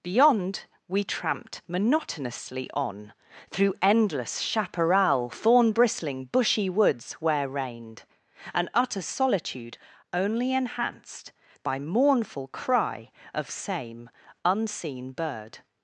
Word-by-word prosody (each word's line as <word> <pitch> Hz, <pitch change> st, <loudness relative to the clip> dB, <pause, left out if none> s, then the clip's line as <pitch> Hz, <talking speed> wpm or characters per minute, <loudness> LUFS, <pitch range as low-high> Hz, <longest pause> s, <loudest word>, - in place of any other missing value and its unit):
Beyond, 200 Hz, -2 st, +4 dB, 0.2 s
we 195 Hz, +3 st, 0 dB
tramped -, -, -4 dB
monotonously 170 Hz, -, -2 dB
on 105 Hz, -7 st, -4 dB, 0.4 s
through 195 Hz, 0 st, +2 dB
endless 195 Hz, -, +3 dB
chaparral, 180 Hz, -, +2 dB
thorn 230 Hz, -, +5 dB
bristling, 210 Hz, -, +1 dB
bushy 210 Hz, -, +2 dB
woods 180 Hz, -, +2 dB
where 150 Hz, -4 st, 0 dB
reigned 120 Hz, -5 st, -7 dB, 0.5 s
an 175 Hz, 0 st, 0 dB
utter 245 Hz, -5 st, +1 dB
solitude 165 Hz, -, -1 dB, 0.4 s
only 225 Hz, +8 st, 0 dB
enhanced 245 Hz, -2 st, -4 dB, 0.3 s
by 135 Hz, -, -2 dB
mournful 215 Hz, -, +1 dB
cry 135 Hz, -, -1 dB, 0.2 s
of -, -, -4 dB
same 115 Hz, -1 st, -6 dB, 0.4 s
unseen 175 Hz, -, -1 dB
bird. 130 Hz, -8 st, -6 dB
180 Hz, 100 wpm, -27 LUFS, -, 0.5 s, thorn